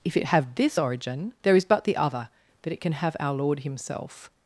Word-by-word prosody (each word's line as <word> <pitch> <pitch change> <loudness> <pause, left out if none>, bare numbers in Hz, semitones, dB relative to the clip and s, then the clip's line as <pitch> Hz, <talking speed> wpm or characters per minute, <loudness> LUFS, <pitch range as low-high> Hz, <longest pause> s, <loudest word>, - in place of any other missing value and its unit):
If 175 - -1
it - - +1
have 140 -8 +2
this 295 +3 +2
origin, 125 - -3
there 195 -1 +7
is 185 -1 +6
but 210 +2 +4
the 200 - 0
other 125 -5 -1 0.3
that 165 - -4
it - - -11
can 175 -2 -1
have 165 +1 -2
Our 140 -1 -1
Lord 140 +1 -1
himself. 135 -3 -9
150 Hz, 230 wpm, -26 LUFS, 135-185 Hz, 0.3 s, there